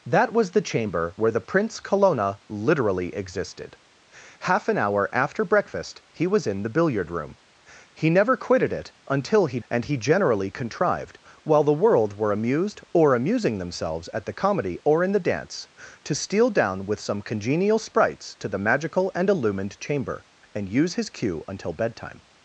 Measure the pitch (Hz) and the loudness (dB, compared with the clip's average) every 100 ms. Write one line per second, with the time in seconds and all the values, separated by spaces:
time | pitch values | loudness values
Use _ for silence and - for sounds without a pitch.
0 | - 165 240 220 196 214 170 139 110 90 | 2 2 4 2 2 0 0 -2 -2 -2
1 | 85 - 110 110 - 185 220 - - 196 | -4 0 0 0 0 0 0 -6 -2 4
2 | 196 135 98 104 _ 104 113 160 107 92 | 4 4 -2 -4 _ -2 0 2 2 0
3 | 90 98 92 95 85 - - - _ _ | -4 -6 -6 -8 -8 -10 -18 -18 _ _
4 | _ - - - - 185 - 196 104 101 | _ -20 -20 -8 0 0 2 0 2 2
5 | 98 120 143 - 196 208 - 90 - - | 0 0 0 -2 2 2 2 -8 -10 -16
6 | _ - 175 208 123 98 110 117 170 107 | _ -4 0 0 0 -4 -2 0 2 0
7 | 80 85 71 - _ _ - - - - | -2 -6 -8 -14 _ _ -20 -20 -20 -2
8 | 156 175 214 247 - 254 131 85 - _ | 2 4 2 0 2 2 2 -2 -8 _
9 | - 139 131 214 160 123 - 120 113 143 | -4 -2 2 2 2 -2 -4 -4 -2 -4
10 | 110 180 175 104 98 - 117 - 180 82 | 2 4 4 2 -2 -6 -10 -2 -2 -2
11 | 67 - - - - 151 147 151 220 156 | -6 -16 -20 -12 2 4 4 4 4 4
12 | 107 101 107 101 117 143 202 - - 175 | 2 0 0 0 0 0 -2 -6 -2 4
13 | 151 123 139 254 185 104 90 - 90 80 | 6 4 2 0 0 -2 -6 -6 -6 -6
14 | 87 110 107 - 196 190 95 85 147 156 | -6 -8 -8 -2 0 0 -2 -2 2 2
15 | 185 196 170 85 60 - - - - - | 2 0 0 -2 -6 -16 -16 -20 -20 -18
16 | - 151 - 202 247 190 107 95 95 104 | -6 -6 -2 2 2 4 0 0 -4 -4
17 | - 104 - 110 107 156 202 220 - 226 | -2 -6 -4 -4 0 0 2 0 0 0
18 | 113 73 - - 113 98 104 139 156 180 | 0 -2 -16 -10 -6 -2 2 2 0 -2
19 | 190 175 190 190 110 98 98 - - 147 | -2 0 2 2 0 -2 -6 -8 -4 -4
20 | 92 76 - _ _ 107 98 117 175 233 | -4 -8 -12 _ _ -8 -2 0 0 -2
21 | 220 - 113 78 - 98 92 80 113 - | -8 -4 -4 -4 -8 -8 -8 -4 -4 -4
22 | - - _ _ | -16 -16 _ _